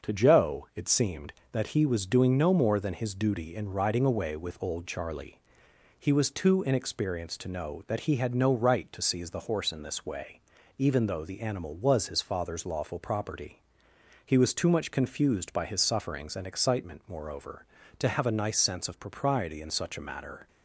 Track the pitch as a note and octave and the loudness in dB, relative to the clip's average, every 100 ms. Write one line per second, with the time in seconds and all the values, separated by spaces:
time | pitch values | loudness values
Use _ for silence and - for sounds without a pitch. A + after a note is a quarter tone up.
0 | - G2+ B2 D#3 D#2+ C#2 - - F2 - | -4 4 8 8 6 -4 -8 -10 -2 2
1 | G#2+ D#2 D2 - _ A2+ G#2+ D3+ D3+ A#2 | 2 -2 -12 -16 _ -4 0 2 4 2
2 | F#2+ B2 B2+ C3 E3 F#3 A#2 G#2 G2 F2 | 4 6 6 6 4 4 4 4 0 -4
3 | G#2+ F#2+ G#2+ F#2 D#2+ F#2 G#2 G2 G#2 A#2 | -6 0 0 0 -4 -8 -4 0 0 2
4 | C3+ A2+ D#2+ D#2 F2 - F#2+ E2 F2 - | 2 2 -2 -4 -8 -6 -4 -4 -6 -6
5 | E2+ D2 C#2+ - _ _ _ _ _ _ | -6 -6 -10 -18 _ _ _ _ _ _
6 | - C#3+ C#3 - F#3+ F#3+ C#3+ C3 - - | 2 2 2 2 4 4 2 -2 -2 -4
7 | G2 E2+ E2 - F2+ F#2 D#2 E2 - A2+ | -2 -2 -8 -10 -8 -6 -6 -8 -6 -4
8 | - C3 B2 B2 C3 B2 A#2+ B2 - - | 0 0 0 2 2 4 4 2 -2 -4
9 | - F2 E2+ E2+ - G#2+ - D#2+ D2+ - | -4 -2 -6 -8 -4 -2 -2 -6 -8 -8
10 | - C#2+ - - _ _ _ - C3+ B2+ | -8 -8 -10 -16 _ _ _ 0 2 2
11 | G#2+ E2+ D#2 F#2+ A2+ G2+ D#2+ D#2+ B2 B2 | 0 -2 -6 -6 -6 -4 -6 -2 2 2
12 | - E2+ - F#2 E2+ E2 F#2 D#2 D2+ E2+ | 2 -4 -2 -4 -2 -6 -4 -4 -4 -8
13 | - G#2 - - - - _ _ _ _ | -4 -4 -4 -10 -12 -16 _ _ _ _
14 | _ - - C3 B2+ - E3+ E3+ C#3+ - | _ -20 2 4 6 4 4 4 2 0
15 | B2+ - C#3+ G2+ - F2+ E2 G2 - A2 | 0 2 0 0 -2 -4 -2 -2 0 0
16 | - D2 D2 G2 F#2 - - B2+ - - | -2 -8 -8 -8 -8 -2 0 0 -4 -16
17 | - E2+ D2+ C#2+ - - - - - - | -12 -10 -8 -8 -10 -16 -20 -20 -20 -2
18 | B2+ - B2 A2 G#2+ - - F2+ - - | 0 2 0 0 -2 0 0 -2 -8 -10
19 | G2+ - C#3 C3+ E2+ D2+ D#2 - F2 - | -14 -4 0 0 -2 -8 -6 -6 -6 -8
20 | C#2+ C#2 C#2+ C2+ - _ | -10 -10 -12 -16 -18 _